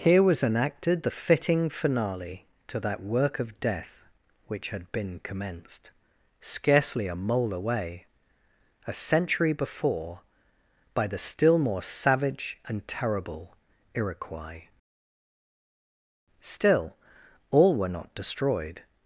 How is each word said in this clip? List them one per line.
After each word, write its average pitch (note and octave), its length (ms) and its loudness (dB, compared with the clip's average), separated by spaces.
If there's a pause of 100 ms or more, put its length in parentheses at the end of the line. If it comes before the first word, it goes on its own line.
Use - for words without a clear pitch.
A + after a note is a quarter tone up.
Here F3+ 220 6
was F#3 200 4
enacted D3 600 0
the B2 80 0
fitting E3 600 2
finale G2 760 -2 (240)
to A#2+ 100 -6
that G2 240 -4
work B2+ 380 -2
of A2+ 180 -8
death - 480 -4 (400)
which G#2 220 -8
had F#2 240 -10
been F#2+ 300 -6
commenced, F#2+ 680 -10 (480)
scarcely C#3+ 720 2
a F2 80 -4
mole A2 360 0
away, F#2 520 -4 (840)
a G#2 60 -6
century E3 580 2
before F#2 680 -4 (720)
by A2 140 0
the F#2+ 100 -6
still E3 420 4
more G#2+ 240 0
savage - 800 0
and G#2+ 220 -6
terrible F2+ 720 -6 (380)
Iroquois" E2 680 -6 (1800)
Still, A#2 560 2 (540)
all E3 240 8
were G2 140 0
not F2 260 -8
destroyed. G2 680 -4 (220)